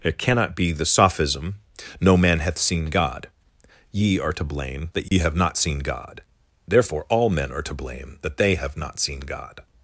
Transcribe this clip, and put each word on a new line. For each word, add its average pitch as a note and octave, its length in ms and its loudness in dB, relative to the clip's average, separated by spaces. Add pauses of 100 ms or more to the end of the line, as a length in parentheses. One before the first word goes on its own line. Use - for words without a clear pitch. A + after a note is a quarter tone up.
It - 140 -2
cannot A#2+ 380 0
be F2 160 0
the D2+ 140 -2
sophism: D#2+ 680 2 (440)
'No F#2 180 8
man F2 220 4
hath E2 180 -2
seen E2 320 -2
God; D#2+ 400 -2 (640)
ye G2+ 280 2
are D2+ 140 -2
to - 100 -4
blame C#2+ 500 -6
that - 120 -4
ye - 140 2
have E2 160 0
not F2 220 0
seen D2 220 -2
God; C2+ 420 -8 (460)
therefore F2 420 2
all A#2 200 4
men C#2+ 220 -2
are C#2 120 -6
to - 100 -8
blame C2 480 -10
that - 160 -8
they G2+ 180 4
have D2 220 -6
not D2+ 220 -8
seen C#2+ 220 -6
God!' - 400 -12 (220)